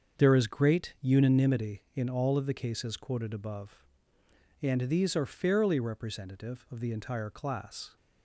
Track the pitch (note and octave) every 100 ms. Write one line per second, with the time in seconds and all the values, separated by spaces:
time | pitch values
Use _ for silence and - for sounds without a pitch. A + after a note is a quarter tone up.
0 | _ - C#3 C3 A#2 - C#3+ F3 - _
1 | C3 C3+ C3+ C3 C3+ B2+ G#2+ G2+ _ -
2 | B2 B2+ B2+ C#3+ C#3 C3+ A#2+ A#2 A#2 A2
3 | - B2 A2+ G#2+ G#2+ G#2 G2+ - _ _
4 | _ _ _ _ _ _ C#3 B2+ B2+ E3
5 | F#3 E3+ C3+ - F3+ G#3 G#3 D3 A#2 A2
6 | A2 G#2+ F#2 F#2+ A2 B2+ _ A#2+ A#2+ A2
7 | G#2+ A#2+ G#2+ - C#3+ A2+ - - - _
8 | _ _